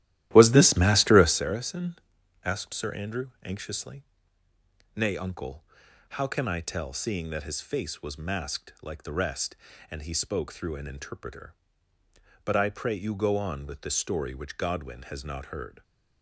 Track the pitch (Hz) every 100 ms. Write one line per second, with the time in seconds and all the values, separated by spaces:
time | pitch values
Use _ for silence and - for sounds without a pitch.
0 | _ _ _ 110 113 135 - - 95 107
1 | - 107 85 - 71 107 127 175 175 170
2 | _ _ _ _ - 101 - - 110 101
3 | 104 123 131 _ - 95 - - - 139
4 | _ _ _ _ _ _ _ _ _ -
5 | 110 82 92 90 65 71 _ - - -
6 | _ - 139 - 120 85 - 87 69 69
7 | - 95 80 78 76 - - 143 95 -
8 | 73 71 80 95 71 - - - 78 78
9 | - 76 87 69 - - - - - 78
10 | 73 80 - 98 73 - 85 73 69 69
11 | - - 60 - - _ _ _ _ _
12 | _ _ _ _ - 101 104 - 123 104
13 | 107 101 104 101 98 71 71 71 - -
14 | - 90 65 65 69 - 87 87 65 60
15 | - 69 73 69 - 78 55 - _ _
16 | _ _